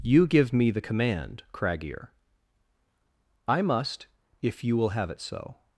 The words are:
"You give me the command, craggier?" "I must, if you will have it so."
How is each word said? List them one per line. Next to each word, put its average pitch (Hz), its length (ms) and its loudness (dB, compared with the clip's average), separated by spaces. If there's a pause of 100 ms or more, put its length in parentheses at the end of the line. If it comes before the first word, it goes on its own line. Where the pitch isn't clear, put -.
"You 143 220 6
give 147 260 4
me 120 200 4
the 104 100 -4
command, 104 640 -4 (100)
craggier?" 85 580 -6 (1400)
"I 147 120 2
must, 123 460 -2 (340)
if - 220 -4
you 117 140 0
will 113 120 2
have 98 200 -2
it - 100 -10
so." - 400 -14 (180)